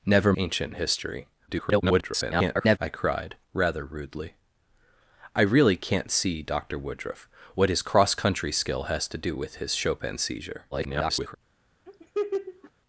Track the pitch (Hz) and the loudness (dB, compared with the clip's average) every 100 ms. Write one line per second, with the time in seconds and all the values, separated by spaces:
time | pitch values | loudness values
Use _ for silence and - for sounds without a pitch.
0 | - 101 101 92 90 - 80 87 85 - | 6 6 6 2 0 -2 -6 -4 -4 -2
1 | - - - _ _ 85 - 101 95 90 | -4 -10 -12 _ _ -6 2 2 4 2
2 | - - - 85 90 - 110 107 82 - | 2 -6 -2 0 0 2 2 2 0 -2
3 | 85 73 85 - _ - 87 78 71 76 | -2 -2 -6 -16 _ 0 0 0 -8 -10
4 | 71 76 82 _ _ _ _ _ _ _ | -8 -8 -10 _ _ _ _ _ _ _
5 | _ _ - - 101 131 127 90 - 95 | _ _ -6 2 4 6 6 4 0 -2
6 | - - 98 80 73 76 - 73 69 - | 0 -2 0 -2 -2 -4 -4 -8 -6 -8
7 | - - - - - - 95 87 - 104 | -10 -10 -16 -20 -10 2 2 2 4 6
8 | 101 - 104 90 73 - - 64 - 76 | 6 4 0 0 -4 -4 -2 -4 -2 -4
9 | - 80 87 73 - - 71 - 85 73 | -4 -4 -4 -4 -8 -6 -6 -2 -2 -2
10 | 58 53 - 55 - - _ 69 69 71 | -6 -4 -6 -6 -8 -12 _ -6 -4 -2
11 | 76 - - - _ _ _ _ - - | -2 -2 -6 -12 _ _ _ _ -20 -20
12 | 330 403 403 392 370 - - _ | -8 -4 -2 -4 -6 -16 -20 _